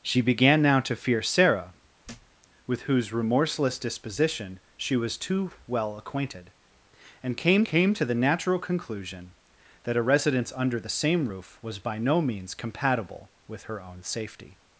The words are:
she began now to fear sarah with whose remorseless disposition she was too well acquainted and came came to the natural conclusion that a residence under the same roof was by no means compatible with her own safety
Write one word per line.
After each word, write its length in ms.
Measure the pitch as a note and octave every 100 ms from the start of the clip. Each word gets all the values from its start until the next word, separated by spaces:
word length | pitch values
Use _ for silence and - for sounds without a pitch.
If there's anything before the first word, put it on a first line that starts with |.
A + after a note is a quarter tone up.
she 200 | - B2+
began 400 | A#2+ A2+ C3 D#3
now 180 | D3 C3+
to 140 | -
fear 260 | A#2 - A#2
sarah 520 | - - F3+ G2+ F2+ - _ _ - - _ _ _ _
with 180 | - B2
whose 300 | - C3 G#2+
remorseless 680 | A2+ A2+ B2+ D#3 - C3+ -
disposition 800 | A#2 - A2+ G2+ D#3+ - G2 F#2+ _ -
she 200 | - C3
was 200 | A2+ -
too 340 | - F#3+ F#3 - -
well 300 | A#2+ A2 G#2
acquainted 540 | - C#3 C3+ F2+ F2 _ _ _ _ _ - -
and 140 | B2+ A#2
came 280 | E3 G3
came 300 | A3 D#3+ F#3
to 120 | G#3 A#2+
the 80 |
natural 460 | A#2+ C3 E3+ F#3 F3+
conclusion 720 | F3+ F3+ - G#2 F2+ F#2 F2+ - _ _ _ _
that 140 | - A#2+
a 40 |
residence 500 | A#2 C#3+ D3+ C3 A#2 B2+
under 240 | B2+ A#2+
the 100 | F#2
same 380 | - D3 F3 B2
roof 320 | F#2+ - -
was 160 | A2+ G2
by 200 | A#2 A2
no 220 | A#2 E3
means 340 | D3 G#2 F#2
compatible 760 | - A#2 - C#3 B2 F2 F2 - _ -
with 160 | G#2+
her 160 | - G#2+
own 220 | F#2 F2+
safety 560 | - A2+ G#2+ - G2 G2 _